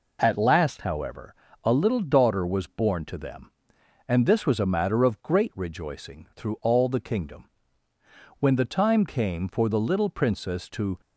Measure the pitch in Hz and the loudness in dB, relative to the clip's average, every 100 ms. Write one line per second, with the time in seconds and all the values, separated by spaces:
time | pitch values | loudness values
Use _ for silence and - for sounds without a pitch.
0 | _ - 117 104 113 160 156 - 98 78 | _ 0 0 2 2 4 2 -2 -6 -4
1 | 67 69 - _ _ - 113 127 202 254 | -6 -10 -18 _ _ -4 0 2 2 0
2 | 160 135 120 98 87 98 90 - 107 87 | 2 4 4 2 0 -2 -4 -2 0 0
3 | 76 85 76 62 64 _ _ _ _ _ | -6 -10 -10 -14 -20 _ _ _ _ _
4 | - 123 123 214 - 113 95 85 92 110 | 0 2 4 2 2 0 2 2 0 2
5 | 127 104 - 180 226 - 90 80 78 71 | 2 0 0 0 0 -4 -8 -6 -10 -10
6 | - 78 - - 110 107 113 120 127 127 | -14 -18 -20 -8 -6 -2 0 2 2 -2
7 | - 110 73 62 - _ _ _ _ _ | -4 -6 -4 -12 -20 _ _ _ _ _
8 | _ - - _ 139 127 120 - 214 226 | _ -20 -20 _ 2 2 0 0 2 2
9 | 196 - 104 85 92 - 113 107 113 196 | 0 -2 -2 -2 -4 -2 0 0 0 0
10 | 208 - 127 101 98 90 - - 101 92 | -2 0 -2 0 -4 -8 -8 -6 -6 -6
11 | _ | _